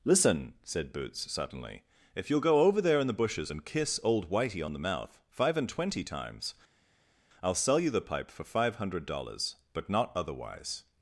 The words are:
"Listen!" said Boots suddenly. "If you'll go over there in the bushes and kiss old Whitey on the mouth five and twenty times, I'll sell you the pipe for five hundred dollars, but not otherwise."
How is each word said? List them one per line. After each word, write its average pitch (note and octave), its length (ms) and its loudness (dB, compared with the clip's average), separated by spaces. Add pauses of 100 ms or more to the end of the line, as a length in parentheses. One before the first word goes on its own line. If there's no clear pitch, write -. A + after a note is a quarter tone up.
"Listen!" G2+ 500 4 (100)
said D2 280 -4
Boots - 400 -6
suddenly. B1 520 -8 (320)
"If - 140 -6
you'll D3 100 4
go D3+ 220 6
over G3 200 6
there D#3+ 180 4
in C3+ 80 2
the B2 60 0
bushes G2+ 380 0
and D2+ 160 -8
kiss - 360 -2
old G#2 280 2
Whitey F#2+ 360 -2
on D2+ 80 -6
the C#2+ 60 -6
mouth D2 500 -6
five D#3+ 300 0
and B2+ 100 -2
twenty E3+ 360 -4
times, A#1 500 -8 (880)
I'll F#2 120 0
sell C3+ 240 2
you E3+ 120 0
the G2+ 100 2
pipe C#2+ 300 -6
for - 140 -12
five A2+ 320 0
hundred F2+ 280 -4
dollars, B1 520 -6 (160)
but D#2+ 160 -6
not G#2+ 260 0
otherwise." C2 680 -8 (160)